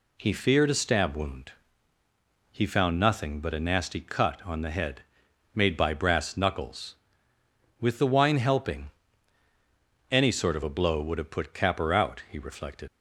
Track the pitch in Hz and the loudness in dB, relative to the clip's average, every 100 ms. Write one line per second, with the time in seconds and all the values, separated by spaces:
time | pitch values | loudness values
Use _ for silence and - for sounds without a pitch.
0 | _ _ 110 92 - 139 147 143 - 113 | _ _ -2 0 4 4 4 0 2 2
1 | 85 76 73 65 - - _ _ _ _ | 2 -2 -6 -8 -16 -20 _ _ _ _
2 | _ _ _ _ _ - 101 104 90 85 | _ _ _ _ _ -2 0 2 2 4
3 | 110 104 76 76 80 78 82 92 87 85 | 2 2 -6 -6 -4 -4 0 -2 -2 -10
4 | - - 101 - 98 80 80 85 78 69 | -8 -2 -2 -2 -8 -6 -4 -4 -6 -8
5 | - _ _ _ _ 110 98 82 78 76 | -20 _ _ _ _ 0 0 2 0 2
6 | 90 82 - - 95 - 64 - - - | 2 2 0 -2 -2 -2 -10 -12 -18 -20
7 | _ _ _ _ _ _ _ _ 117 117 | _ _ _ _ _ _ _ _ -2 2
8 | 135 135 143 147 123 135 - 69 71 _ | 2 4 4 4 2 0 0 -8 -10 _
9 | _ _ _ _ _ _ _ _ _ _ | _ _ _ _ _ _ _ _ _ _
10 | _ 131 135 - 92 78 76 78 87 78 | _ 2 4 2 0 0 -4 0 0 0
11 | 78 82 78 - 78 - 95 87 80 95 | -2 -4 -4 -6 -8 -2 0 0 0 2
12 | 76 - - 76 69 - 73 - 76 _ | 0 -4 -14 -12 -12 -12 -12 -12 -18 _